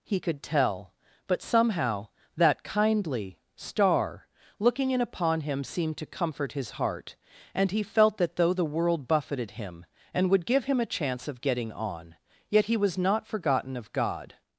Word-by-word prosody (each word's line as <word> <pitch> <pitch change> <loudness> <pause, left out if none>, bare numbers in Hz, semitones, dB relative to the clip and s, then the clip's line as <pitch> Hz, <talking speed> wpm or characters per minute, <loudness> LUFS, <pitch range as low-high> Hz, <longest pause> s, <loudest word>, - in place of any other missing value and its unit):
He 195 -4 -1
could 165 -5 -4
tell, 125 - 0 0.3
but 180 - +1
somehow 160 - +2 0.3
that 160 -3 +4
kindly 185 - 0 0.2
star - - +1 0.3
looking 260 +4 +2
in 250 -1 +2
upon 165 -9 0
him 140 -2 -3
seemed 155 +2 -3
to 155 - -6
comfort 155 -5 -4
his 135 -6 -4
heart; - - -4 0.4
and 195 0 +2
he 215 +3 0
felt 215 +1 +4
that 175 -4 0
though 175 +1 +4
the 180 -1 +1
world 165 -1 0
buffeted 140 -7 0
him, 95 -6 -9 0.3
and 185 0 +2
would 190 -3 +3
give 260 +1 +3
him 270 -2 +1
a 235 - +1
chance 130 - -3
of 125 -4 -7
getting 125 -5 -1
on, 85 -7 -7 0.3
yet 210 0 +5
he 225 +2 +1
was 200 -4 +1
not 195 +4 +1
forgotten 135 -11 -1
of 115 -3 -10
God. - - -3
165 Hz, 175 wpm, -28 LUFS, 130-205 Hz, 0.4 s, yet